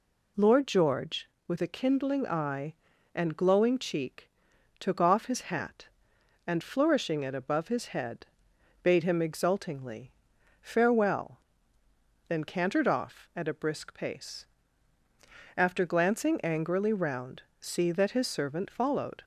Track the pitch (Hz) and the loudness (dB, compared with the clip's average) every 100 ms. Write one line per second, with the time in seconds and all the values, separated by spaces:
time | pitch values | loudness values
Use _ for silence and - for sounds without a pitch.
0 | _ _ _ - 208 262 269 196 156 127 | _ _ _ 4 6 6 4 2 4 2
1 | 156 - - _ - 175 170 - 262 269 | -4 -8 -10 _ -8 -4 -4 -2 0 2
2 | 277 277 247 165 147 139 147 - _ _ | 0 -2 -2 -2 -2 -4 -8 -12 _ _
3 | _ - 170 156 180 196 233 254 - 160 | _ -4 -2 2 4 6 4 0 -2 -4
4 | 127 - _ _ _ _ _ _ - 185 | -6 -10 _ _ _ _ _ _ -4 2
5 | 175 202 - 247 - 147 98 - - _ | 4 4 2 -6 -4 -6 -6 -14 -20 _
6 | _ _ _ _ - 170 - 262 311 269 | _ _ _ _ -4 -4 -2 0 2 2
7 | - 151 135 135 127 151 170 240 - 156 | 0 -4 -2 -6 -2 -2 0 -6 -4 -6
8 | 123 117 - _ _ _ _ _ 180 180 | -6 -8 -18 _ _ _ _ _ 4 4
9 | 175 170 165 - 170 196 - 139 127 107 | 2 0 -2 0 0 0 -4 -10 -10 -12
10 | 131 _ _ _ _ _ - 233 240 233 | -16 _ _ _ _ _ -4 2 4 4
11 | 202 139 - - _ _ _ _ _ _ | 4 0 -4 -16 _ _ _ _ _ _
12 | _ _ _ 165 151 190 185 302 226 135 | _ _ _ -4 -4 -2 0 2 2 0
13 | - - - - 156 151 156 151 - - | -4 -14 -12 -6 -6 -4 -6 -6 -12 -8
14 | 139 - - - - _ _ _ _ _ | -8 -8 -12 -16 -18 _ _ _ _ _
15 | _ _ _ - - - 180 - 175 170 | _ _ _ -20 -12 -2 0 0 0 2
16 | 175 220 302 320 165 160 160 185 214 214 | 2 2 0 0 0 -2 0 0 0 0
17 | 160 127 127 131 _ _ - - 175 170 | -2 -4 -8 -16 _ _ -8 0 0 2
18 | 202 254 254 - 143 156 202 - 262 233 | 0 0 -2 -4 -4 -4 -8 -4 -2 0
19 | - - | -4 -10